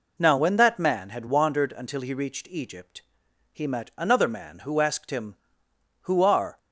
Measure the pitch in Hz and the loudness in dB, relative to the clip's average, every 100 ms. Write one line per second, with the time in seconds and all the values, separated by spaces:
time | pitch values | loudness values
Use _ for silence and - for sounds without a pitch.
0 | _ _ 170 135 160 208 233 226 165 113 | _ _ 4 4 2 4 2 4 0 0
1 | 98 117 113 143 156 143 139 123 123 139 | -6 -12 0 2 2 0 -2 -4 -6 -6
2 | 127 135 139 - - 180 120 - - - | -6 -6 -6 -8 -10 -10 -10 -12 -16 -20
3 | _ _ _ _ _ - 151 123 110 - | _ _ _ _ _ -8 -6 -6 -8 -8
4 | 180 240 151 107 82 87 131 151 151 - | 0 2 2 -2 -12 -14 -4 0 0 -2
5 | - 131 107 - _ _ _ _ _ _ | -6 -8 -8 -16 _ _ _ _ _ _
6 | - 180 190 160 95 - _ | -2 2 4 2 0 -10 _